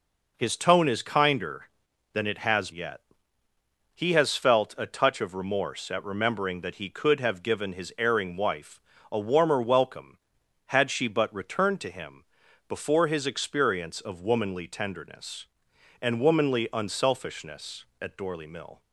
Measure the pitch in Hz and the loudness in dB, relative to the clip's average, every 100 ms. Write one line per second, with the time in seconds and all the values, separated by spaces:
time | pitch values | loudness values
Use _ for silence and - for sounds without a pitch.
0 | _ _ _ _ 117 - 175 175 156 110 | _ _ _ _ -4 2 6 6 6 0
1 | - 147 147 135 85 67 - _ _ _ | 0 4 4 4 -4 -10 -18 _ _ _
2 | _ 107 104 98 113 107 92 82 80 67 | _ -4 -4 -2 0 0 0 -10 -10 -12
3 | _ _ _ _ _ _ _ _ _ _ | _ _ _ _ _ _ _ _ _ _
4 | 170 160 139 - 135 113 104 - 107 - | 2 4 4 2 4 4 4 -6 -10 2
5 | 135 - 101 92 95 101 82 65 - 92 | 2 2 -6 -4 -2 -2 -2 -6 -8 -6
6 | 101 98 113 104 95 90 90 - 95 - | -6 -2 -2 0 -4 -4 -10 -10 -12 -2
7 | 151 139 123 92 92 107 101 90 87 - | 0 2 0 -4 -2 -2 -2 -8 -12 -2
8 | 117 113 92 87 101 76 - - _ _ | 0 0 -2 -2 -2 -2 -10 -20 _ _
9 | - 110 104 147 165 135 117 127 127 - | -8 -6 2 2 4 2 4 4 2 -4
10 | 67 67 _ _ _ _ _ 131 139 - | -16 -20 _ _ _ _ _ 2 2 -2
11 | 123 107 107 101 - - 196 196 92 95 | -2 0 0 -2 -6 0 0 0 -8 -12
12 | 76 69 _ _ _ _ _ 104 - 156 | -14 -16 _ _ _ _ _ -8 2 4
13 | 165 156 135 110 - 143 131 92 85 - | 4 0 -2 -4 -4 2 2 0 -6 -10
14 | 113 87 92 120 101 90 87 - 104 85 | -10 -8 0 0 0 -4 -10 -8 -6 -8
15 | - 57 - - - _ _ _ _ _ | -14 -16 -14 -14 -18 _ _ _ _ _
16 | 120 117 147 160 143 123 113 117 104 - | -4 2 4 4 2 0 -2 -4 -4 0
17 | 131 127 - - 80 73 - - - _ | 0 0 -6 -12 -14 -14 -14 -16 -20 _
18 | 98 - 95 85 78 82 73 - _ | -12 -8 -8 -8 -12 -14 -16 -20 _